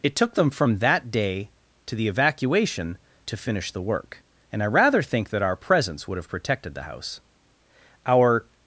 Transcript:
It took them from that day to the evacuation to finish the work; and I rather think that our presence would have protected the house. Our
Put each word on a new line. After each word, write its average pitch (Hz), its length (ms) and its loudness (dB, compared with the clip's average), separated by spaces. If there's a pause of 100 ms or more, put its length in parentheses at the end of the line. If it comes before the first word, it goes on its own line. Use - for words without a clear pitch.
It 143 120 -2
took 233 200 0
them 165 140 4
from 120 300 2
that 123 320 0
day 101 380 -2 (360)
to - 100 -8
the 110 120 -2
evacuation 131 920 0 (280)
to - 120 -8
finish 101 340 -6
the 95 100 -8
work; - 420 -6 (260)
and 107 140 -4
I 104 40 0
rather 214 340 4
think 117 280 -2
that 104 120 -2
our 92 160 0
presence 101 500 -2
would 90 120 -6
have 85 100 -10
protected 92 480 -6
the 67 80 -10
house. 65 360 -14 (880)
Our 123 400 4 (200)